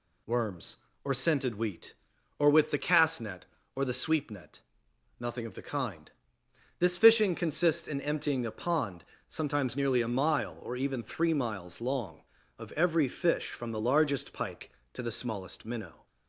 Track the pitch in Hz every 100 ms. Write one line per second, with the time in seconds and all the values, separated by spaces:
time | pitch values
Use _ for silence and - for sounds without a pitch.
0 | _ _ - 120 110 87 - - _ _
1 | 139 131 170 147 127 107 113 90 - -
2 | _ _ _ _ 147 147 147 147 - 175
3 | 160 - 110 92 - _ _ - 123 120
4 | - 160 - 98 78 - _ _ _ _
5 | _ _ 120 120 113 98 - 143 120 82
6 | 78 _ _ _ _ _ _ _ 180 -
7 | 226 220 202 170 170 - 170 151 - 143
8 | 143 151 147 135 117 - 175 165 107 87
9 | - - _ - 151 147 131 143 139 127
10 | 117 123 151 143 98 80 110 127 135 131
11 | 110 - 165 151 120 101 90 - 120 135
12 | 95 80 _ _ _ - 113 147 170 160
13 | 135 - 175 127 - - 117 110 113 143
14 | 147 139 - - 107 90 - _ _ -
15 | 120 - 120 104 92 - 110 117 90 -
16 | _ _